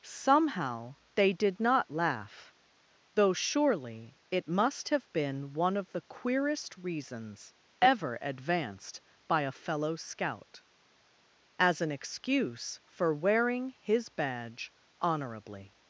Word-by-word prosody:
Somehow, 140 - +2 0.2
they 200 -2 +6
did 195 0 +1
not 240 - +4
laugh, 145 -10 -3 0.6
though 200 -3 +6
surely 140 - 0
it 185 -3 -1
must 210 - +1
have 295 -3 0
been 140 -3 -3
one 180 +5 +1
of 195 -2 -6
the 175 - -5
queerest 275 - -2
reasons 130 - -9 0.3
ever 250 - +5
advanced 135 - -4 0.3
by 160 -2 +3
a 135 -1 -3
fellow 155 +1 -3
scout, - - -7 1.0
as 180 -3 +5
an 165 -2 0
excuse 145 - -3
for 165 -3 0
wearing 240 - +2
his 225 +2 0
badge 120 -5 -5 0.3
honorably. 115 - -4
165 Hz, 115 wpm, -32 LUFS, 135-225 Hz, 1.0 s, they